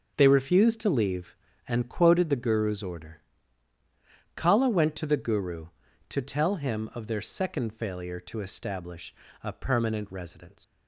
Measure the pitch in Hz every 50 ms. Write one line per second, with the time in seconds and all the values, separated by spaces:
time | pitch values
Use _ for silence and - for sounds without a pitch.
0 | _ _ _ - 143 139 139 135 131 - 175 185 214 233 220 - - 214 151 120
1 | 107 98 92 90 87 - _ _ _ _ _ _ _ - 120 120 120 123 - -
2 | 175 170 170 170 175 151 147 123 - 117 110 107 107 107 107 101 104 92 87 82
3 | 78 78 78 - _ _ _ _ _ _ _ _ _ _ _ _ _ _ _ _
4 | _ _ - _ _ _ _ - - 170 196 233 269 254 214 180 151 156 156 -
5 | 160 143 147 131 120 117 110 104 95 90 85 82 80 82 _ _ _ _ _ _
6 | _ _ - 143 127 - - 147 151 180 202 165 139 135 110 107 110 - - 120
7 | 110 107 113 104 - - - - 190 185 - 147 120 110 - - 117 101 90 90
8 | 90 90 87 90 - - - 110 101 95 - - - 110 98 92 87 87 87 82
9 | - - _ _ - - - _ - 110 98 _ - - 131 120 113 113 110 107
10 | 107 - 95 92 87 85 - - 87 85 - - - _ _ _ _